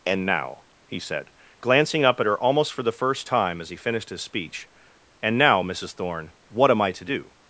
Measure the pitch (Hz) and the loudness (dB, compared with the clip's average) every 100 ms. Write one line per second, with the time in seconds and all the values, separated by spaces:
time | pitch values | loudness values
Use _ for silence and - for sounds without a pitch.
0 | 90 95 92 85 65 - _ _ _ 92 | 0 -2 0 -2 -2 -12 _ _ _ -12
1 | - 76 65 _ - _ 117 131 151 160 | -6 -8 -8 _ -20 _ 2 4 4 4
2 | 131 123 107 104 123 143 151 - 117 - | 4 4 0 2 2 2 0 0 -4 0
3 | 131 135 - 123 92 85 82 87 120 113 | -2 -2 -2 0 0 -4 -10 -8 -4 -4
4 | - - - 110 80 - - _ _ _ | -6 -12 -8 -8 -8 -12 -16 _ _ _
5 | _ _ 110 117 143 101 90 90 - - | _ _ -2 4 6 4 0 -6 -10 -8
6 | 90 82 78 _ _ 107 139 113 98 90 | -6 -6 -10 _ _ 2 4 4 2 -2
7 | 95 139 - _ | -6 -6 -6 _